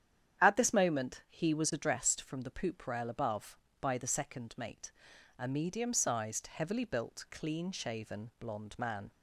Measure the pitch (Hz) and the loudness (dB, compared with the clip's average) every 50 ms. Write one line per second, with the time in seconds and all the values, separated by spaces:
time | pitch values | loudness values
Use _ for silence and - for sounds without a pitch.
0 | _ _ _ _ _ _ _ _ 175 202 208 - 233 - - 208 185 180 156 139 | _ _ _ _ _ _ _ _ 8 8 8 8 4 6 6 6 6 6 4 2
1 | 127 127 - - - _ - - 175 160 151 151 160 151 - 151 - 156 127 123 | 0 -2 -6 -12 -20 _ -4 2 2 2 4 4 2 0 0 0 2 0 0 2
2 | - - - - - - - 131 120 127 _ - - 180 - - - - 120 120 | 2 0 0 0 -4 -8 -8 -6 -6 -6 _ -2 -2 -2 -2 -4 -6 -4 -4 -2
3 | 120 117 113 - 143 120 107 101 - - - _ _ _ _ _ - 139 127 123 | -4 -4 -2 0 0 0 0 -2 -4 -10 -20 _ _ _ _ _ -2 -2 -2 0
4 | 135 127 - - 143 _ - 135 117 117 - - 120 104 - _ - - _ _ | -2 -2 -2 -2 -2 _ -8 -10 -10 -10 -8 -8 -8 -8 -8 _ -16 -18 _ _
5 | - - - - - - _ - 123 127 135 147 156 180 180 220 240 240 240 - | -20 -20 -20 -20 -20 -20 _ -6 -4 -2 0 0 0 0 -2 -2 -2 0 2 2
6 | - 143 123 113 107 110 110 - - - - - 160 165 208 247 247 - - 120 | 2 2 2 0 -2 -2 -4 -8 -8 -8 -4 -4 -2 -2 0 -2 -2 0 0 -2
7 | 113 - _ - - _ - - - 156 156 160 170 185 185 - - 127 113 110 | -2 -2 _ -14 -14 _ -10 -6 -4 -2 -2 -2 -2 -4 -4 -4 -4 -4 -4 -4
8 | 110 - 107 104 107 113 _ _ 117 117 107 104 107 104 - - 120 120 110 101 | -6 -6 -8 -8 -8 -10 _ _ -8 -6 -6 -6 -8 -10 -6 -4 -2 -2 -2 -4
9 | 101 117 _ _ | -8 -10 _ _